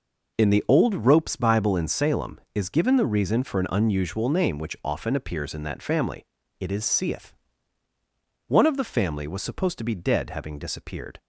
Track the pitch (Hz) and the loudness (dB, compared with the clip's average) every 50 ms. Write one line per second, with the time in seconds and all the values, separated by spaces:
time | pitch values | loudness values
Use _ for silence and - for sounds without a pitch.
0 | _ _ _ _ _ _ _ - 110 101 101 104 - - 127 160 226 233 208 139 | _ _ _ _ _ _ _ 2 4 6 6 4 4 4 6 6 6 4 2 2
1 | 104 120 147 165 160 - - - 120 113 113 110 98 104 95 87 82 73 - - | 4 6 6 6 4 0 -6 0 2 2 2 4 4 2 2 2 0 -2 -2 0
2 | 143 156 139 85 64 53 - - _ _ _ 104 92 - - 151 180 247 269 262 | 0 0 0 0 -2 -6 -10 -14 _ _ _ -4 -4 0 0 0 2 2 2 2
3 | 214 120 104 104 98 85 107 120 131 - - 95 92 - - 104 113 113 98 95 | 2 2 2 2 2 2 0 0 0 0 -2 -2 -2 0 0 0 2 2 2 0
4 | 92 85 - 110 113 131 151 185 180 110 76 73 80 76 - - - 73 76 - | 0 -2 -2 -2 0 0 0 2 0 0 0 -4 -6 -8 -10 -8 -6 -6 -6 -4
5 | - 113 131 139 _ - 87 78 73 73 - 76 76 76 69 - - - 160 165 | -2 -2 -2 -2 _ -4 -4 -4 -4 -6 -6 -8 -6 -6 -8 -8 -4 -4 -2 -2
6 | 131 82 60 - _ _ _ _ _ _ _ _ 95 85 98 104 110 - - - | -2 -4 -6 -10 _ _ _ _ _ _ _ _ -6 -4 -4 -4 -4 -4 -4 -2
7 | 196 170 - - - - _ _ _ _ _ _ _ _ _ _ _ _ _ _ | -2 -4 -4 -6 -10 -20 _ _ _ _ _ _ _ _ _ _ _ _ _ _
8 | _ _ _ _ _ _ _ _ _ _ 117 175 254 320 277 269 - - - 120 | _ _ _ _ _ _ _ _ _ _ 4 4 4 4 2 0 -6 -2 -2 0
9 | 101 85 76 73 73 73 87 98 - - - - 190 180 - - 120 117 110 87 | 0 0 -2 -4 -6 -6 -6 -6 -8 -8 -4 -2 -4 -4 -2 -4 -4 -4 -4 -4
10 | - 135 120 92 69 - - 78 73 76 76 71 80 82 - - _ - - 78 | 0 0 0 0 0 -4 -8 -8 -8 -8 -8 -8 -8 -8 -10 -10 _ -10 -10 -10
11 | 65 50 - - _ | -10 -10 -14 -16 _